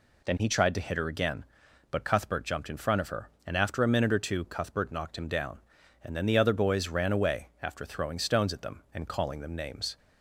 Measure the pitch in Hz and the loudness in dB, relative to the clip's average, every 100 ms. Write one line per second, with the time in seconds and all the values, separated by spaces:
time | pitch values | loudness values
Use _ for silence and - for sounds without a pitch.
0 | _ _ - 90 110 - 92 90 - 82 | _ _ -2 2 2 6 4 4 -2 -2
1 | 80 78 87 65 - _ - - _ 87 | -2 0 -2 -2 -10 _ -20 -20 _ -6
2 | - 107 - 90 - 82 - 78 - 101 | 2 0 2 -4 -2 -6 -6 -4 0 0
3 | 82 55 - _ - 87 101 - 120 117 | 0 -6 -10 _ -4 0 0 2 4 4
4 | 117 107 - 92 85 - - - 90 80 | 4 2 0 -2 -2 -6 -4 -4 -4 -4
5 | 80 - 82 85 69 - _ _ - _ | -8 -8 -4 -2 -4 -10 _ _ -20 _
6 | 87 82 101 110 113 104 98 98 87 85 | -8 -2 4 6 6 4 4 2 0 0
7 | 92 101 95 62 - _ 80 - - - | 2 2 2 0 -8 _ -10 -8 -12 -6
8 | 76 85 - 113 101 87 - - _ - | -4 -4 0 2 2 -2 -8 -12 _ -10
9 | 80 - 73 73 73 82 71 - - - | -6 -2 -2 -4 -8 -8 -8 -6 -10 -10
10 | _ _ | _ _